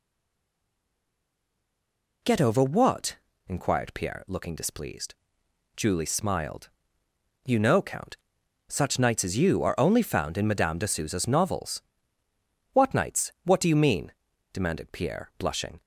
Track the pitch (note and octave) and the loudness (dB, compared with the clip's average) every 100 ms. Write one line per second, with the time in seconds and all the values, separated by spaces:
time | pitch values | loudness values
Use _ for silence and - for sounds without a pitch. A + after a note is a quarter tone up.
0 | _ _ _ _ _ _ _ _ _ _ | _ _ _ _ _ _ _ _ _ _
1 | _ _ _ _ _ _ _ _ _ _ | _ _ _ _ _ _ _ _ _ _
2 | _ _ - A#3 B2 A2 C3+ F3+ B3 - | _ _ 0 4 4 4 2 4 2 2
3 | - - _ _ - F2 - D#2 - - | -8 -10 _ _ -10 -6 0 -2 -2 -6
4 | D#2+ - - F#2 F2 D#2 - - C#2+ G1+ | -8 -8 -8 -8 -8 -8 -8 -8 -12 -10
5 | - - _ _ _ _ _ - A2 F2 | -14 -14 _ _ _ _ _ -2 0 0
6 | D#2 - G#2 F#2 D2 - - _ _ _ | -2 -4 -2 -2 -4 -10 -18 _ _ _
7 | _ _ _ _ - A#2 A2 F#3+ - - | _ _ _ _ -2 2 4 2 0 -12
8 | G1+ - _ _ _ _ _ - C#3+ - | -12 -20 _ _ _ _ _ -2 0 2
9 | B2 A2+ F#2 G#2 F#3 G2 D2 - D3 A#3 | 2 2 -2 2 2 4 0 2 4 4
10 | - G2+ D2+ F2+ G#2+ G#2 F2 E2 G#2 - | 2 -2 -2 -2 0 2 0 0 -4 -4
11 | D#2 F#2 A#2 C#3+ F3+ C#2+ - - _ _ | -4 -4 0 0 0 -4 -6 -12 _ _
12 | _ _ _ _ _ _ _ C4 C4 A#2+ | _ _ _ _ _ _ _ 2 2 2
13 | D#2+ - - _ E3+ F#3 F3 D3+ D3+ F2+ | -2 -4 -6 _ 0 2 4 4 4 2
14 | A#1 _ _ _ _ - F2+ D#2+ - - | -4 _ _ _ _ -4 -4 -4 -10 -8
15 | D#2+ G1+ - _ E2 - - E2+ | -6 -6 -14 _ -4 -4 -10 -12